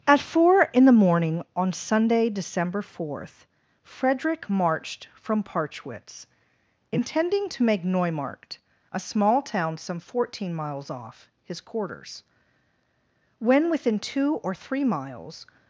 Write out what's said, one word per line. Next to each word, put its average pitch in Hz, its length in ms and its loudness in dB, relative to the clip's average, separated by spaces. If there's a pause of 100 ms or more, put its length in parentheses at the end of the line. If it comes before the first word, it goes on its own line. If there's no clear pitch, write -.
At 285 120 8
four 349 540 4
in 254 120 8
the 262 60 10
morning 170 520 4 (120)
on 185 160 0
Sunday, 226 580 0
December 185 520 -4
fourth, 147 640 -12 (380)
Frederick 277 680 -2
marched 180 640 -2
from 214 300 -2
Parchwitz; - 800 -8 (640)
intending 349 600 -2
to - 140 -2
make 214 200 2
Neumarkt, 170 760 -4 (340)
a 196 60 -4
small 214 440 2
town 165 340 -4
some 175 240 -10
fourteen 233 540 -4
miles 147 380 -6
off, 120 400 -14 (120)
his - 160 -12
quarters. - 600 -10 (1160)
When 277 320 4
within 247 300 0
two 285 440 -2
or 185 100 -4
three 269 300 -6
miles 139 600 -4 (240)